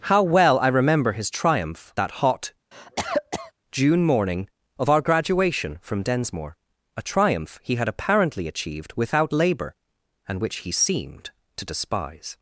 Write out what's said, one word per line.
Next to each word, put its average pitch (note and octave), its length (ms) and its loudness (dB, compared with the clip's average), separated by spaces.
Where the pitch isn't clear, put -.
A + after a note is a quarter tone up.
How G3+ 180 4
well E3+ 340 6
I B2+ 100 2
remember C3 440 4
his G#2 180 -6
triumph F#2+ 640 -2
that - 280 -4
hot, - 280 0
June D3+ 320 4
morning G2 460 0
of B2+ 120 0
our D3+ 100 6
graduation E3 800 0
from G2+ 220 -4
Densmore, F#2+ 560 -4
a - 80 -8
triumph B2 600 -2
he B2 140 -2
had A#2 120 0
apparently D#3 600 0
achieved D#2 460 -8
without D3+ 380 0
labour, D#3 420 0
and F#2+ 140 -4
which G#2+ 160 -4
he F2 60 -4
seemed - 580 -4
to - 100 -10
despise. D#2 680 -6